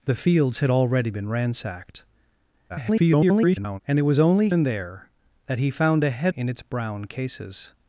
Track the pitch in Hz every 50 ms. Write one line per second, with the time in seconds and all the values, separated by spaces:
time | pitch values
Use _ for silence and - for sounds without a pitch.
0 | _ - 123 - - 180 175 165 143 127 120 - 147 127 127 131 131 120 127 127
1 | 123 117 98 101 101 104 113 120 120 120 117 - - 107 90 87 - - - -
2 | _ _ _ _ _ _ _ _ _ _ _ _ _ _ 180 165 120 117 214 220
3 | 170 165 156 147 170 180 190 214 226 175 185 196 202 208 196 196 _ - 143 147
4 | 143 147 143 139 156 165 185 202 214 208 180 170 151 131 110 101 90 87 92 95
5 | - _ _ _ _ _ _ _ _ - 131 117 139 139 131 - 160 160 160 156
6 | 147 143 120 120 156 185 180 - 123 123 123 - - _ 127 123 117 110 104 101
7 | 104 - - - 131 127 - - 107 98 98 - - - _ _ _